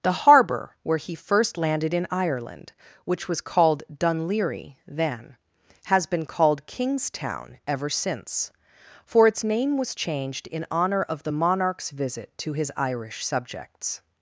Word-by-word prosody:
The 185 Hz, 0 st, +1 dB
harbor 285 Hz, -4 st, +7 dB
where 160 Hz, 0 st, +1 dB
he 170 Hz, +3 st, -8 dB
first 205 Hz, +5 st, +1 dB
landed 160 Hz, 0 st, 0 dB
in 175 Hz, +1 st, 0 dB
Ireland, 160 Hz, -10 st, -3 dB, 0.3 s
which 180 Hz, 0 st, -3 dB
was 175 Hz, -3 st, -2 dB
called 160 Hz, -3 st, +3 dB
Dunleary 165 Hz, -1 st, -2 dB
then, 140 Hz, -5 st, -4 dB, 0.5 s
has 190 Hz, -3 st, +3 dB
been 170 Hz, -3 st, -2 dB
called 150 Hz, -2 st, +2 dB
Kingstown 260 Hz, +1 st, -4 dB
ever 145 Hz, 0 st, -2 dB
since, -, -, -2 dB, 0.5 s
for 225 Hz, -1 st, +7 dB
its 220 Hz, +1 st, +1 dB
name 245 Hz, +6 st, +1 dB
was 260 Hz, -2 st, -2 dB
changed 135 Hz, -5 st, -4 dB
in 160 Hz, 0 st, -6 dB
honor 185 Hz, +4 st, +2 dB
of 160 Hz, -2 st, -6 dB
the 155 Hz, -, -3 dB
monarch's 185 Hz, +4 st, 0 dB
visit 140 Hz, -3 st, -7 dB
to 155 Hz, -, -5 dB
his 150 Hz, -1 st, -3 dB
Irish 120 Hz, -5 st, -4 dB
subjects. 130 Hz, -2 st, -5 dB
165 Hz, 145 wpm, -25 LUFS, 145-185 Hz, 0.5 s, harbor